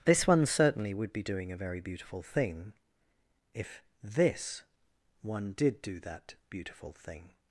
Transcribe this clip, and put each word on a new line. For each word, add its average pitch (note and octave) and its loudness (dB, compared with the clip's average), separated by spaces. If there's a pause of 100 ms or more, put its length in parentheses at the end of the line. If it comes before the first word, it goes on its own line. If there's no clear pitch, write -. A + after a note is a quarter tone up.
This E3+ 6
one E3 8
certainly G#2+ 2
would G#2 -4
be G#2+ -6
doing F#2+ -4
a F#2 -6
very F#2 -4
beautiful F#2 -10
thing G2+ -2 (800)
if - -10 (200)
this A#2+ 0 (580)
one G#2 -4
did C3+ 0
do F#2 -8
that E2 -12 (160)
beautiful F2 -12
thing. E2+ -16 (160)